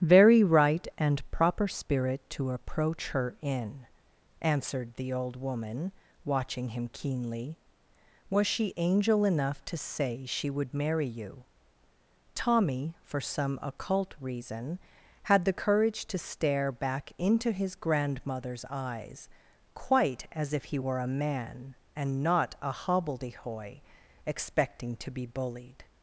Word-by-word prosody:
"Very 200 +6 +11
right 160 -2 +6
and 145 -2 +2
proper 175 +5 +3
spirit 135 -6 -1
to 135 -2 -2
approach 155 +5 -2
her 125 -3 -2
in," 130 -3 -4 0.6
answered 135 -6 -1
the 130 0 -4
old 125 -1 -3
woman, 130 - -4 0.3
watching 130 -3 -1
him 120 +1 -5
keenly. 125 +2 -5 0.7
"Was 205 +1 +3
she 215 -4 +1
angel 205 +5 +4
enough 145 -7 +1
to 170 - -5
say 130 -4 -3
she 140 +3 -2
would 140 -2 -3
marry 150 +2 +1
you?" 115 0 -9 0.9
Tommy, 165 - +2
for 145 - -4
some 140 -1 -2
occult 190 +8 -2
reason, 125 +4 -6 0.5
had 200 -3 +6
the 195 - +3
courage 215 +3 +2
to 210 -4 -3
stare 140 -5 0
back 135 +2 -4
into 225 +6 +3
his 190 -2 -3
grandmother's 135 -6 -2
eyes, 125 -5 -7 0.5
quite 245 - +2
as 150 -3 -4
if 150 -3 -2
he 145 - -3
were 130 -1 -1
a 125 - -2
man, 135 -2 -4 0.2
and 135 -1 -1
not 170 +1 +3
a 135 - -1
hobbledehoy, 125 - -4 0.4
expecting 120 -1 -2
to 135 - -9
be 125 -1 -6
bullied. 125 0 -7
140 Hz, 130 wpm, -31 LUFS, 125-170 Hz, 0.9 s, Very